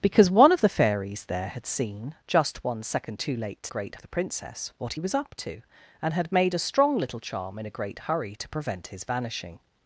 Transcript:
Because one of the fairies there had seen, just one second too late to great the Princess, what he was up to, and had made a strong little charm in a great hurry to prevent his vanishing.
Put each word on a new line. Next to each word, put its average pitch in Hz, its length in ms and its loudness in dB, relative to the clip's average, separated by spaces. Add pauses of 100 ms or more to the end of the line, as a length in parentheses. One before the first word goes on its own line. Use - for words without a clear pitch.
Because 202 300 8
one 240 200 10
of 359 100 2
the 208 80 6
fairies 104 560 0
there 92 240 -4
had - 160 -10
seen, 110 500 -4 (120)
just - 360 2
one 117 180 -2
second 110 380 -4
too 131 180 -2
late 110 260 -6
to - 80 -10
great 104 340 -6
the - 80 -20
Princess, - 720 -6
what 120 160 -6
he 156 80 -8
was 190 140 -2
up 285 240 -4
to, - 240 -10 (380)
and 160 140 -2
had 170 160 -2
made 185 240 4
a 170 40 -2
strong 277 380 2
little 127 240 -2
charm 95 380 -6
in 107 80 -8
a 107 40 -8
great 101 300 -8
hurry 120 360 -4
to - 120 -12
prevent 120 400 -6
his 95 140 -12
vanishing. 117 560 -6 (260)